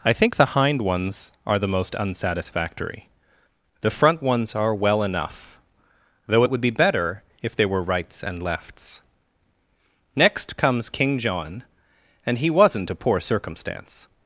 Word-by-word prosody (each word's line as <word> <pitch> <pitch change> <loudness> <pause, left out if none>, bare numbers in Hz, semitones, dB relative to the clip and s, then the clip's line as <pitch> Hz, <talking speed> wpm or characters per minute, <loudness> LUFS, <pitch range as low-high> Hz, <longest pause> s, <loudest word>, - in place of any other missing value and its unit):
I - - +5
think 225 +2 +2
the 145 -2 +4
hind 140 -1 +3
ones 95 -1 -2
are 105 -1 +1
the 100 - -1
most 95 -1 -2
unsatisfactory; 90 -4 -4 0.7
the 110 - +1
front 150 +7 +4
ones 120 -4 +1
are 110 +1 +1
well 105 +1 +2
enough, 90 -6 -6 0.7
though 115 +3 +5
it 125 - +5
would 130 -2 -2
be 125 -1 +2
better 95 -2 +1 0.2
if 115 -1 -6
they 110 - +3
were 95 -2 -1
rights 90 -1 -3
and 90 -1 -7
lefts. 85 -2 -6 1.1
Next - - +3
comes 120 -2 +1
King 140 -1 +1
John, 90 -3 -4 0.6
and 120 0 0
he 160 +4 +1
wasn't 160 - +4
a - - -3
poor - - 0
circumstance. - - -3
105 Hz, 150 wpm, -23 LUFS, 90-125 Hz, 1.1 s, I